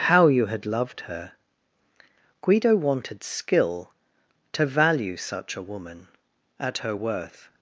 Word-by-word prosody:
How 180 Hz, +1 st, +8 dB
you 125 Hz, -6 st, +4 dB
had 110 Hz, 0 st, -6 dB
loved 115 Hz, +4 st, -3 dB
her! -, -, -10 dB, 1.1 s
Guido 220 Hz, +4 st, +5 dB
wanted 135 Hz, -, -2 dB
skill 90 Hz, +1 st, 0 dB, 0.6 s
To 155 Hz, -, +2 dB
value 145 Hz, -, +2 dB
such -, -, -7 dB
a -, -, -8 dB
woman 90 Hz, -2 st, -13 dB, 0.5 s
at -, -, -3 dB
her 110 Hz, -2 st, -4 dB
worth! 110 Hz, +2 st, -6 dB
115 Hz, 125 wpm, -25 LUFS, 100-150 Hz, 1.1 s, How